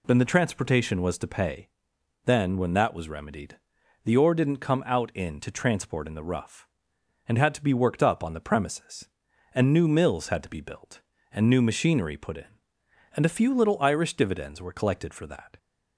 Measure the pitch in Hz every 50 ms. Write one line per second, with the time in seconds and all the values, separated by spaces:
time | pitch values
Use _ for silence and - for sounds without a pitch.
0 | _ - 123 123 127 - - 180 170 160 - - 135 - 131 123 113 - 101 92
1 | 90 90 87 - - 87 - - 95 80 67 - - _ _ _ _ _ _ _
2 | _ _ _ _ _ - 123 117 95 90 95 92 92 85 87 98 110 120 - 85
3 | 80 78 76 73 73 73 73 76 71 - - _ _ _ _ _ _ _ _ _
4 | _ 110 113 127 151 170 170 165 151 143 143 131 - - 135 135 135 - 127 127
5 | 117 107 _ 98 92 82 76 73 - 101 - - - 127 110 92 - _ - 78
6 | 76 76 78 78 78 85 87 73 - - - - - _ _ _ _ _ _ _
7 | _ _ _ _ _ - 117 117 143 151 143 - 147 143 131 120 127 117 - -
8 | 143 127 85 - - 80 80 - _ - - 117 92 82 - - _ _ - -
9 | - _ _ _ _ _ _ _ _ _ _ 131 127 135 147 170 170 160 151 160
10 | 180 151 98 80 - - 87 78 - - - 80 73 - - - - _ - -
11 | _ _ _ _ _ _ - 101 107 117 127 131 120 113 107 - - 165 165 127
12 | 87 76 73 - - - 80 76 71 _ _ _ _ _ _ _ _ _ _ _
13 | _ _ - - 147 165 - - 226 262 269 254 226 208 202 - 143 139 147 151
14 | 170 156 - - 113 98 92 78 69 71 73 - 90 90 - - - 104 90 -
15 | - 78 - - - 73 71 - - - - _ _ _ _ _ _ _ _